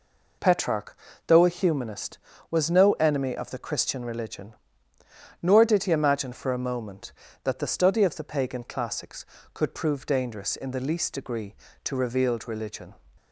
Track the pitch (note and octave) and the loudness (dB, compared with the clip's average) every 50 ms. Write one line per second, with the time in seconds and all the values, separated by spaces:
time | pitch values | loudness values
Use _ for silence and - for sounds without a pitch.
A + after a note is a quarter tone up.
0 | _ _ _ _ _ _ _ _ - F#3+ F3 - - - A2+ G#2 - - - _ | _ _ _ _ _ _ _ _ 2 2 2 2 0 -2 -2 -2 -4 -8 -20 _
1 | - - - _ _ - D#3+ E3+ F3 F3+ F3 - - E3+ D#3 C#3 B2 A2+ G#2 - | -20 -20 -20 _ _ 6 8 8 8 6 2 2 0 2 2 0 -2 -6 -8 -10
2 | - - - _ _ - - - - _ - E3 D3 D#3 E3+ F3+ G3 G3+ - - | -10 -12 -14 _ _ -20 -20 -20 -10 _ -2 0 0 4 6 6 6 6 6 4
3 | D#3+ D#3 D3 C#3 C3+ C3 - - B2 - - B2 - - D3+ C3 - - - B2+ | 2 2 2 2 -2 -2 -4 -6 -6 -8 -10 -12 -6 -4 -4 -4 -2 -4 -6 -6
4 | A#2+ A#2+ A2+ A#2 A2+ G#2 - - G2 A2 A2 _ _ _ _ _ _ _ _ _ | -6 -6 -4 -6 -6 -8 -8 -12 -14 -14 -16 _ _ _ _ _ _ _ _ _
5 | - _ - - - - - _ - E3+ G3 A3 A3+ A3 A3 G3 - F#3+ E3 D3+ | -20 _ -20 -20 -20 -20 -14 _ 2 6 6 6 8 6 4 0 2 2 2 2
6 | D3+ C#3+ C#3+ C#3 - B2 A#2+ - - C3+ B2+ B2 B2+ B2+ B2 B2 A2+ G#2 F#2+ G2 | 4 2 2 0 -2 -10 -10 -6 -4 -4 -2 -2 -2 -4 -4 -4 -6 -8 -12 -14
7 | - - - _ - - - _ _ C3 B2+ - D3 - - - F3+ F#3+ F#3+ A3+ | -18 -20 -20 _ -20 -20 -20 _ _ -4 -2 -2 -4 -6 -2 2 2 2 4 4
8 | G3+ E3+ - - D3+ - - D3 C3 B2+ - A#2+ A#2+ - - C3+ A#2+ A2 - - | 0 0 0 -6 -12 -6 -2 -2 -2 -2 -4 -8 -10 -8 -6 -6 -6 -4 -6 -10
9 | - _ - - - _ - - - - _ - D#3 D3 _ - - D#3 D3 C3+ | -12 _ -16 -18 -18 _ -20 -20 -20 -20 _ -4 -4 -4 _ -4 -2 -2 -2 -2
10 | - - C#3+ C3 B2+ B2 A2 G#2 G2 - - - C3 C3+ B2+ B2+ B2+ C#3+ E3 E3+ | -2 -2 -2 0 0 -4 -8 -8 -8 -8 -8 -6 -6 -6 -4 -4 -2 -2 -4 -4
11 | - - - C#3 - - A#2+ A2+ G#2+ G2 - - - - - _ _ - C#3 B2+ | -4 -6 -6 -8 -6 -6 -6 -6 -6 -8 -14 -18 -20 -20 -20 _ _ -6 -2 -2
12 | B2+ A#2+ A#2+ C3 C3 B2 A#2+ A2+ - - A2 A2 A2 G#2 - - F#2+ F#2 A2+ - | -2 0 0 0 2 2 0 -2 -4 -8 -6 -6 -6 -8 -8 -12 -14 -16 -18 -20
13 | _ - _ _ _ _ | _ -20 _ _ _ _